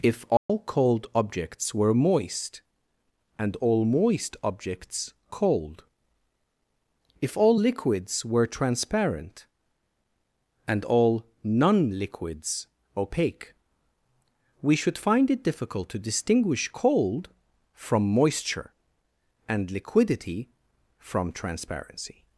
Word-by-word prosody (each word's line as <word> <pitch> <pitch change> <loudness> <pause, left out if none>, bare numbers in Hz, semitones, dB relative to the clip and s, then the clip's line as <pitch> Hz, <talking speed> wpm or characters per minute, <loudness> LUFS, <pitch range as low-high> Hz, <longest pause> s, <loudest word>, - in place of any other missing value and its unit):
If 120 0 +2
all 205 - +1
cold 125 -5 +2
objects 105 -7 -2
were 105 +1 +4
moist, 130 - +1 0.7
and 105 -3 -3
all 115 -2 +2
moist 170 - +2
objects 95 -2 -5 0.2
cold; 75 0 -1 1.4
if - - -3
all 220 +2 +7
liquids 210 - 0
were 115 0 +2
transparent 140 - -2 1.2
and 105 -2 0
all 115 -1 +3 0.2
non 125 - +3
liquids 85 -4 -5 0.3
opaque, 100 0 -3 1.1
we 150 +3 +4
should 170 +3 -1
find 240 +8 +4
it 265 -3 0
difficult 125 - -4
to 110 -1 -9
distinguish 175 - +2
cold - - +1 0.4
from 110 - 0
moisture 125 +9 +1 0.7
and 100 -4 -2
liquidity 110 - 0 0.5
from 90 -2 -4
transparency. 85 -2 -9
115 Hz, 95 wpm, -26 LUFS, 100-160 Hz, 1.4 s, all